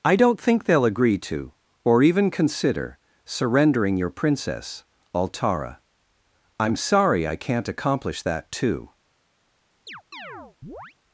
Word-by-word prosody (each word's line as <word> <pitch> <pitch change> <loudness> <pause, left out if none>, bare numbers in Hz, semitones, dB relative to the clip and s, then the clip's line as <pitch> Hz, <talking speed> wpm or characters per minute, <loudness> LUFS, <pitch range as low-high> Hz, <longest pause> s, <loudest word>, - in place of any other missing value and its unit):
I 180 +6 +5
don't 240 0 +5
think 230 -3 +1
they'll 160 -9 +4
agree 115 -2 +2
to 70 -6 -8 0.3
or 120 0 +5
even 185 +6 +4
consider 70 - -1 0.3
surrendering 120 -6 +2
Your 90 -1 -2
Princess, 145 - -4 0.3
Altara. 90 +1 -3 0.8
I'm 110 0 +1
sorry 195 - +2
I 80 - -4
can't 120 +7 -4
accomplish 140 -1 -3
that, - - -5
too. - - -3
130 Hz, 110 wpm, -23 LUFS, -, 0.8 s, I